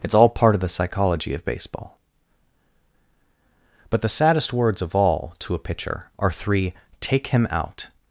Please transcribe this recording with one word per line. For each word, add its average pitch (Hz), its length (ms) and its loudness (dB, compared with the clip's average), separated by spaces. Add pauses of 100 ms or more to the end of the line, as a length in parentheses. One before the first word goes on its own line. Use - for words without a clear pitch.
It's - 120 -2
all 113 140 8
part 110 260 4
of 92 60 -2
the 90 80 -2
psychology 90 640 -2
of 73 120 -8
baseball. - 500 -8 (1900)
But 110 120 0
the 110 80 0
saddest - 440 2
words 117 280 0
of 87 140 -6
all 87 440 0
to - 140 -6
a 85 60 -2
pitcher - 580 -8
are 98 140 0
three 95 420 -2 (280)
"Take - 260 -2
Him 117 240 2
Out." 80 400 -6 (180)